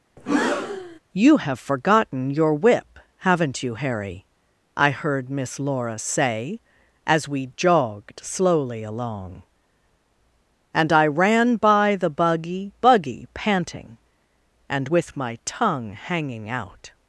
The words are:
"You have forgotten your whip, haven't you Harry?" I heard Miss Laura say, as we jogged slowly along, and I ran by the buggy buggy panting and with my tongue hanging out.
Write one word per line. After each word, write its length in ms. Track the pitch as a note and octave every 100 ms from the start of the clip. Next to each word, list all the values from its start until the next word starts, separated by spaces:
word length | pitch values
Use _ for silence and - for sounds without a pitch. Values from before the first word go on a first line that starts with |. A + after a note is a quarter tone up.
| _ - - - A#4+ - - G4 F4+ E4 _
"You 240 | F3+ B3+ C#4+
have 240 | D3+ B2+
forgotten 680 | - C#3 F#3+ A3 A3 C3 C3
your 240 | C#3 D#3
whip, 440 | D3+ G#3+ A3 - - _ _
haven't 440 | F#3+ F3 D#3 A#2
you 120 | B2+
Harry?" 500 | A2+ C#3 A2+ G2+ F2+ _ _ _ _ _ -
I 140 | C#3+
heard 360 | B2 D#3+ C#3 B2+
Miss 320 | C#3 B2+ -
Laura 380 | C#3 C3+ A#2+ A2
say, 600 | - - C3 A2 B2 A3+ _ _ _ _ -
as 220 | D#3+ C#3+
we 200 | C#3 C3
jogged 760 | - F3+ E3+ A#2+ G#2 - -
slowly 580 | - - F#3 E3 C3 A2+
along, 600 | G#2+ A2 A#2+ G#2 F#2 F#2 - _ _ _ _ _ _ _ _ _ _ _ _
and 180 | D3+ D#3+
I 160 | D#3+ D3+
ran 500 | D3 F#3+ A3+ A#3+ A3+
by 400 | G#3+ G#3 G#3 G3
the 120 | F3
buggy 640 | C#3+ E3+ E3 E3 F#3 G3+ _
buggy 460 | A#3+ A#3+ C#3 A2 -
panting 640 | - G#3+ F#3+ E3 - - A2+ _ _ _ _ _ _ _
and 180 | C#3 C3+
with 300 | E3+ - D3
my 240 | B2 A#2 -
tongue 480 | - A3+ C#3+ A2+
hanging 540 | A2 - F3 D3 A2+ G#2+
out. 440 | B2 G2 - - _